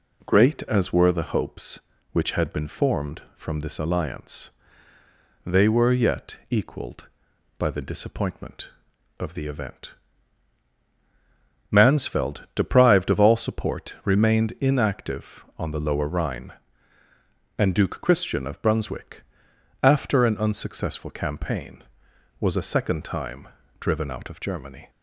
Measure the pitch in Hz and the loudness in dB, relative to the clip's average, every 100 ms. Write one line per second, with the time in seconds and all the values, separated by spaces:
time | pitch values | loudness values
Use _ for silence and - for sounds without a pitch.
0 | _ _ - 104 131 - - 107 90 87 | _ _ 2 4 4 2 -2 0 2 4
1 | 90 87 78 73 - - - - _ _ | 4 2 -2 -2 -2 -8 -14 -14 _ _
2 | _ 82 80 - 82 80 76 - 139 90 | _ -2 -2 -2 -2 -4 -6 -2 0 0
3 | 73 76 - _ - 78 78 - 80 90 | -4 -10 -16 _ -6 -4 -4 -4 -2 -2
4 | 76 50 - - - _ _ _ _ _ | -2 -8 -10 -10 -10 _ _ _ _ _
5 | _ _ _ _ - 92 104 113 120 127 | _ _ _ _ 0 2 4 4 2 2
6 | 107 - - - _ 113 - - 60 - | 2 0 -10 -20 _ -4 -4 -10 -10 -12
7 | - _ _ _ _ _ 80 76 69 82 | -20 _ _ _ _ _ -4 -2 -6 -8
8 | - - 98 - - - - _ _ _ | -6 -4 -4 -4 -18 -16 -18 _ _ _
9 | _ _ 87 82 73 73 67 _ - - | _ _ -8 -6 -6 -6 -10 _ -20 -20
10 | _ _ _ _ _ _ _ _ _ _ | _ _ _ _ _ _ _ _ _ _
11 | _ _ _ _ _ _ _ 101 117 147 | _ _ _ _ _ _ _ 6 6 4
12 | - 76 67 - - - 92 127 127 101 | 0 -2 -4 -8 -8 -4 2 6 6 6
13 | 92 95 104 113 - - - - - - | 4 4 6 4 -2 -4 -4 -4 -10 -6
14 | 101 98 110 110 110 - 135 135 107 95 | 0 2 4 2 0 0 0 2 0 -2
15 | - 69 - - - - 82 76 76 73 | -6 -8 -10 -20 -20 -8 -4 -2 -2 0
16 | 73 87 78 60 65 - _ _ _ _ | 0 -2 -2 -4 -12 -20 _ _ _ _
17 | _ _ _ _ _ - 101 90 98 - | _ _ _ _ _ 0 2 4 0 0
18 | - 175 - 73 65 - 110 110 107 - | 0 0 0 -4 -4 -2 0 0 -2 -8
19 | - - _ _ _ _ _ _ 135 147 | -10 -20 _ _ _ _ _ _ 4 4
20 | - 135 120 98 107 104 - - 85 - | 2 2 2 2 -2 -2 -6 -4 -4 -4
21 | 76 - 76 78 - 104 71 - - _ | -10 -6 -6 -4 -4 -6 -8 -18 -20 _
22 | _ _ _ _ 98 90 - 135 - 80 | _ _ _ _ 0 0 -2 -2 -2 -4
23 | - 80 62 65 95 _ _ _ - 76 | -4 -6 -6 -12 -18 _ _ _ -2 -2
24 | 73 64 - - - 87 67 67 - _ | -2 -6 -10 -10 -8 -8 -10 -18 -20 _